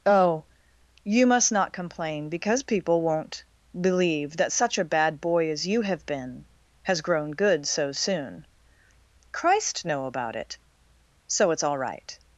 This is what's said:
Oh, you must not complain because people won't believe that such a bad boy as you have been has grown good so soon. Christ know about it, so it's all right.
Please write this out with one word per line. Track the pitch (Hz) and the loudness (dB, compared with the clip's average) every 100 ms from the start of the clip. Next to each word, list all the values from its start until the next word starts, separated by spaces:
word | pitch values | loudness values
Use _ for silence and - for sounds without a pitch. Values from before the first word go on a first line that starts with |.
Oh, | 196 202 180 160 - _ _ _ _ _ | 6 6 6 2 -8 _ _ _ _ _
you | 202 226 247 | 0 4 6
must | 247 240 | 6 4
not | 208 185 | 2 0
complain | - 175 - 160 151 151 | -4 -10 -6 -6 -4 -6
because | 170 208 247 | -4 -2 -2
people | - 202 - 170 | 0 -2 2 2
won't | 165 156 - - - _ _ 175 | 2 -2 -4 -14 -18 _ _ -2
believe | 185 180 180 151 147 160 | 0 2 2 0 -4 -2
that | 262 | -2
such | - 240 214 | 2 0 0
a | |
bad | 165 160 156 151 | 0 2 2 0
boy | 170 170 160 | 0 2 0
as | 151 180 | -2 -2
you | 226 | -2
have | 202 170 - | 0 -4 -4
been | 139 127 127 - _ _ _ | -8 -8 -12 -18 _ _ _
has | - 175 | -4 -2
grown | 165 160 151 | 0 -2 -2
good | 147 208 160 143 | 0 2 2 0
so | - 143 | -2 -2
soon. | 139 - 180 127 90 - _ _ _ _ _ _ _ _ | -2 -2 -4 -6 -12 -20 _ _ _ _ _ _ _ _
Christ | - 330 415 - - | -2 2 2 0 -6
know | 170 143 131 | -4 -4 -4
about | 131 117 | -6 -6
it, | 110 - - _ _ _ _ _ _ - | -8 -10 -16 _ _ _ _ _ _ -8
so | - 196 | 0 2
it's | 156 | 2
all | 151 139 | -2 -2
right. | 123 80 - - _ | -4 -8 -16 -20 _